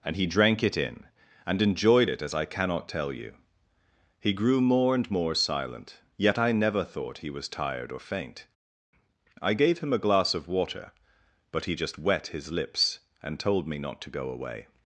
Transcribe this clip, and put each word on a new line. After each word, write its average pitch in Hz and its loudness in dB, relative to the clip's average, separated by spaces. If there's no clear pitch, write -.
"And 80 -4
he 92 0
drank 107 4
it 104 0
in 64 -4
and 95 0
enjoyed 107 6
it 67 -4
as 73 -6
I 78 0
cannot 90 -2
tell 73 -4
you. 58 -10
He 104 0
grew 120 2
more 127 4
and 123 -2
more 85 0
silent, 67 -4
yet 101 2
I 117 2
never 104 2
thought 65 -8
he 73 -8
was 69 -10
tired 65 -6
or 65 -10
faint. 82 -10
I 101 0
gave 156 4
him 143 -2
a 113 2
glass 98 4
of 82 -6
water, 90 -2
but 82 -2
he 85 -2
just 80 -6
wet 87 0
his 80 -8
lips, - -2
and 78 -6
told 98 0
me 76 -6
not 71 -8
to 73 -14
go 69 -6
away. 62 -10